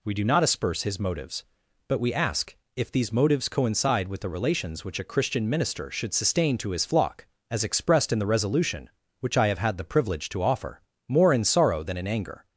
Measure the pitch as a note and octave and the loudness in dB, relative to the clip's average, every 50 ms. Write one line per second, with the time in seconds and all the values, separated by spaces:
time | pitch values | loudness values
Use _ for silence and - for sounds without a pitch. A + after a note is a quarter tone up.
0 | _ G#2+ G2+ G2+ G#2 A2 C#3 F3 E3+ - - - - F#2 D#2+ - - G#2+ F#2+ F#2 | _ -4 -2 0 2 2 4 4 4 2 0 0 -2 -2 -2 -2 -4 -4 -4 -2
1 | G2 F#2 F2 D2 C2 - - - _ _ _ _ _ _ _ _ _ _ C3+ G#2 | -2 -2 -2 -4 -8 -10 -12 -14 _ _ _ _ _ _ _ _ _ _ -2 0
2 | A#2+ A#2+ - C#3 E3+ A2 - - - - - _ _ _ _ C3 A#2+ - - C3 | 0 -2 0 0 -2 -2 -2 -4 -6 -6 -10 _ _ _ _ -6 -6 -2 0 -2
3 | A#2+ - A2 A#2 C#3 D3+ D3 C3+ - - - - C3 A2+ G#2+ - - C#3 B2+ G#2 | 0 2 2 2 4 4 2 0 0 -4 -2 0 0 0 0 0 0 0 0 0
4 | F#2 F#2 G2 F#2 - F#2+ D#2+ F2+ G#2+ C#3+ F3 - - E2+ D#2+ D#2+ - F#2+ - - | 0 -4 -6 -6 -6 -6 -4 -2 -2 -2 -2 -2 -4 -6 -8 -8 -8 -8 -8 -8
5 | - - - C#3 B2 - - B2 A2 G#2+ C3+ E3+ C#3 - - - C#2+ C2+ - - | -10 -2 0 0 0 0 0 0 0 0 0 0 0 -2 -2 -6 -8 -8 -6 -6
6 | - G#2+ - - G#2+ - - E3+ E3 D3+ B2+ A2 - G#2 F#2 E2 - - D#3 D#3+ | -6 -2 -2 0 0 0 2 2 2 2 0 0 -2 -4 -2 -2 -2 0 2 2
7 | A2 - - - - _ _ _ _ _ A2+ G#2+ A2 G2+ - - - - E3 D3+ | 2 0 -4 -12 -20 _ _ _ _ _ -4 -4 -2 -2 -4 -2 2 4 4 4
8 | - - A#2+ A2 G2+ G2+ A2 A2+ G#2 G2 A2 D#3+ F3 - - D2 B1 - _ _ | 4 2 0 0 2 2 2 2 2 0 0 0 0 0 -4 -8 -12 -14 _ _
9 | _ _ _ _ - B2 - B2+ A2 G#2 G2+ E2 G#2+ A2+ G2 F2 E2+ _ - D3+ | _ _ _ _ -6 0 2 2 4 4 2 2 0 -2 -2 -2 -8 _ 0 0
10 | B2+ G#2 F2 D2+ - - - F#2+ F2+ A#2 C3 - - C2+ - - _ _ _ _ | 2 2 -4 -4 -4 -6 -4 0 0 0 0 -2 -4 -12 -12 -14 _ _ _ _
11 | _ - B2 D#3 F3+ F3+ C#3+ A#2+ G#2+ - - F3 D#3+ A#2 E2+ D#2 D#2 D#2+ F2 F2+ | _ 0 4 6 6 6 6 4 2 2 4 4 4 4 2 0 -4 -4 -6 -4
12 | F2+ G2 A2 A2+ F2+ - - - _ _ _ | -4 -2 -2 -2 -4 -6 -10 -16 _ _ _